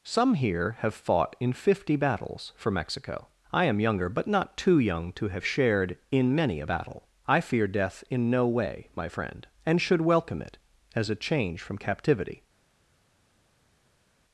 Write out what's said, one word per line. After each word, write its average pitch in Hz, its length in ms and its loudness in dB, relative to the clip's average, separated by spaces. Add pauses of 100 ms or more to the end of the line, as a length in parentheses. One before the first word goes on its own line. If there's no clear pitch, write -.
Some 247 300 4
here 107 460 2
have 110 140 0
fought - 460 2
in 123 140 0
fifty - 420 0
battles - 600 -4
for - 160 -2
Mexico. - 560 -6 (240)
I 180 140 2
am 110 140 2
younger, 104 300 0
but - 180 -4
not 202 300 -2
too 180 220 4
young 87 340 0
to 110 140 -4
have 101 180 -6
shared 101 520 2 (140)
in 127 220 4
many 135 260 0
a 73 80 -6
battle. - 440 -6 (180)
I 143 140 4
fear 117 260 0
death 98 420 -2
in 120 220 0
no 123 160 2
way, 117 480 -2
my 85 140 -4
friend, - 420 -8 (180)
and 170 160 2
should 175 200 2
welcome 160 400 2
it, - 160 -14 (380)
as 110 140 0
a 107 60 0
change 101 460 -2
from - 160 -8
captivity. - 640 -2 (1900)